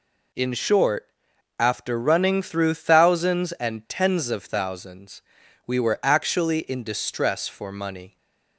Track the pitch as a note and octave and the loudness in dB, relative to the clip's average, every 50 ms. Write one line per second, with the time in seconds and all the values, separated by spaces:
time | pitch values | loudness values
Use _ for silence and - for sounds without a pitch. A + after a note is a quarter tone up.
0 | _ _ _ _ _ _ _ - B2+ B2+ B2 - - - G#3 G3+ E3 A#2 G#2 - | _ _ _ _ _ _ _ -4 -2 -2 -2 -4 0 2 4 4 4 2 2 -2
1 | _ _ _ _ _ _ _ _ _ _ _ - A#2 B2 B2 - _ B2+ A#2+ A#2 | _ _ _ _ _ _ _ _ _ _ _ 2 2 2 2 0 _ -4 -4 -2
2 | A#2 C#3+ D#3+ F3 F#3 F#3+ F#3+ G3 F#3+ - - E3 D#3+ D#3+ D#3+ - - - E3 D#3+ | 2 2 2 4 2 2 0 -2 -4 -2 0 0 2 2 0 -2 2 4 6 6
3 | E3+ F3+ F3+ E3 E3 F#3 F3+ F3+ F3+ D#3+ - - B2 A#2 A2+ A2 _ _ - - | 8 6 4 2 0 0 0 0 -2 -4 -4 -4 -4 -4 -4 -6 _ _ -4 -2
4 | F#3+ F#3+ F#3+ F3 C#3 A#2+ A2+ G2+ - - - G#2 F#2+ F#2+ F#2+ F2+ - F#2+ F2+ F#2 | 0 2 2 0 0 -2 -4 -6 -4 -6 -4 -4 -4 -4 -6 -8 -12 -16 -18 -18
5 | G2 G2 - - _ _ _ _ _ _ _ _ _ - B2+ B2+ A#2+ A2+ A2 - | -20 -20 -20 -20 _ _ _ _ _ _ _ _ _ -2 -2 0 2 2 0 0
6 | - C3+ D3 D#3 - - - F#3 E3 E3 D#3+ D#3+ - - C3 B2+ A2 A2 G#2 - | 2 2 2 2 2 0 -2 0 0 0 -2 -2 -4 -4 -8 -6 -6 -6 -6 -6
7 | - - - - C#3+ A2+ G2 - - - - - G#2+ G2 G2 G2+ G2+ G2 F#2+ F#2 | -8 -8 -4 -2 -2 -2 -2 -4 -8 -12 -10 -10 -10 -10 -8 -8 -8 -8 -10 -12
8 | F#2 F#2 _ _ _ _ _ _ _ _ _ | -16 -18 _ _ _ _ _ _ _ _ _